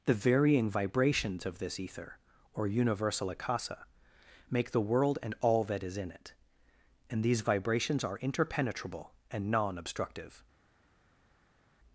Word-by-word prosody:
The 120 Hz, -8 st, +2 dB
varying 135 Hz, -1 st, +6 dB
vibrations 105 Hz, -1 st, +1 dB
of 90 Hz, -2 st, -6 dB
this 90 Hz, 0 st, -5 dB
ether, 95 Hz, -1 st, -10 dB, 0.4 s
or 105 Hz, -, -1 dB
universal 105 Hz, -2 st, +1 dB
akasa, 90 Hz, -, -4 dB, 0.6 s
make 120 Hz, -1 st, 0 dB
the 120 Hz, -, +3 dB
world 135 Hz, +7 st, +2 dB
and 110 Hz, -1 st, -6 dB
all 115 Hz, -2 st, +5 dB
that 100 Hz, -1 st, -3 dB
is 90 Hz, 0 st, -6 dB
in 100 Hz, -3 st, -5 dB
it; -, -, -17 dB, 0.8 s
and 110 Hz, -, -1 dB
these 120 Hz, -1 st, +3 dB
vibrations 115 Hz, +7 st, +1 dB
are -, -, -3 dB
interpenetrable 135 Hz, -, -2 dB, 0.2 s
and 105 Hz, -1 st, -4 dB
non 105 Hz, -5 st, +1 dB
obstructive. 85 Hz, -, -7 dB
110 Hz, 130 wpm, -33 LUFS, 100-125 Hz, 0.8 s, varying